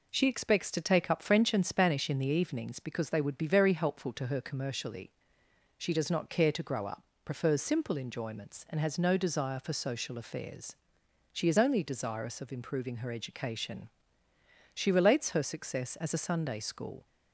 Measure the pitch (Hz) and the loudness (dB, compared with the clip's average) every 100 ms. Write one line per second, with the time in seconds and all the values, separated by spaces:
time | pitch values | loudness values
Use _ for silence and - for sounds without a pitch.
0 | _ - 262 - - 202 - - - 185 | _ 2 2 2 2 2 2 -6 4 4
1 | - 160 - 208 226 208 180 - 185 139 | 4 -2 4 4 6 2 0 4 4 2
2 | - 135 135 156 180 123 113 120 - - | 0 0 0 0 0 -4 -6 -8 -6 -4
3 | 156 160 143 139 156 196 196 170 160 - | 0 0 0 -2 4 6 6 4 0 -2
4 | 135 - 127 139 - 135 135 127 123 95 | -8 -4 -2 -2 -4 -4 -4 -4 -8 -8
5 | 95 _ _ _ _ _ _ _ - 160 | -12 _ _ _ _ _ _ _ -2 0
6 | 147 165 - - 156 - 139 120 101 - | 2 -2 -2 4 4 4 -4 -4 -4 -8
7 | _ _ - 147 165 147 - 320 302 151 | _ _ -10 0 2 2 2 -2 0 -4
8 | 127 120 110 110 101 - - 156 156 143 | -4 -6 -6 -8 -12 -16 -6 -2 -2 2
9 | 175 185 180 156 131 131 - - 139 117 | 2 2 2 0 -2 -4 -4 -4 -4 -4
10 | - 120 - 120 - - - - _ _ | -6 -8 -8 -8 -8 -12 -14 -16 _ _
11 | _ _ _ - 170 160 262 247 147 131 | _ _ _ 0 4 6 4 4 0 -4
12 | 120 110 117 - 123 123 - 135 123 120 | -4 -4 -6 -8 -8 -10 -4 -4 -4 -6
13 | 127 117 - - 131 113 - 107 101 _ | -6 -6 -8 -6 -6 -6 -8 -10 -12 _
14 | _ _ _ _ _ _ _ - - 180 | _ _ _ _ _ _ _ -2 2 6
15 | 185 294 - 165 - 156 - 131 123 - | 6 6 2 -2 -2 -6 -6 -6 -6 -6
16 | 160 160 - 170 151 107 - - 113 - | -4 -4 -2 -2 -2 -4 -8 -8 -10 -12
17 | _ _ _ | _ _ _